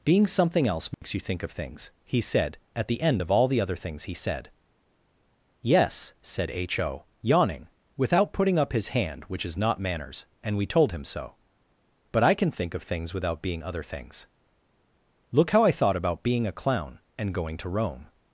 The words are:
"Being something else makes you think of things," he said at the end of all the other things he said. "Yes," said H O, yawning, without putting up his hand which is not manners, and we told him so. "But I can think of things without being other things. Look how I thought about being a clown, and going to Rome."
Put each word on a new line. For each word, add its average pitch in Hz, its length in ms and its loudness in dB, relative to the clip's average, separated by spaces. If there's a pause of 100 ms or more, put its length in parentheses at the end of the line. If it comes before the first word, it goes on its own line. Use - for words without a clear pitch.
"Being 196 220 6
something 170 420 2
else 85 240 -2
makes - 220 -6
you 101 60 -2
think 90 240 -4
of - 80 -8
things," 76 400 -6 (120)
he 123 180 0
said 95 360 0 (180)
at 113 120 -4
the - 140 -2
end 135 200 2
of 85 100 -4
all 113 180 6
the 131 120 2
other 92 160 -2
things 78 280 -8
he 90 100 -8
said. - 360 -2 (1080)
"Yes," - 640 2
said - 280 -2
H 90 300 -4
O, 71 240 -4 (160)
yawning, 110 480 0 (300)
without 175 340 2
putting 190 260 2
up 143 140 2
his 113 180 2
hand 80 360 -2
which 92 180 -6
is 82 140 -4
not 104 220 0
manners, 82 460 -4 (160)
and 107 140 -2
we 101 100 0
told 135 260 4
him 76 120 -6
so. - 320 -6 (800)
"But 113 100 4
I 165 100 6
can 185 160 2
think 87 240 -4
of 85 80 -6
things 82 300 -4
without 87 300 -4
being 85 200 -4
other 80 220 -6
things. - 420 -8 (1040)
Look 156 180 4
how 220 160 6
I 175 60 6
thought 98 260 2
about 87 260 -2
being 120 240 2
a 90 40 -4
clown, 85 480 -4 (180)
and 101 160 -2
going 80 240 -2
to 92 100 -8
Rome." 87 400 -4 (260)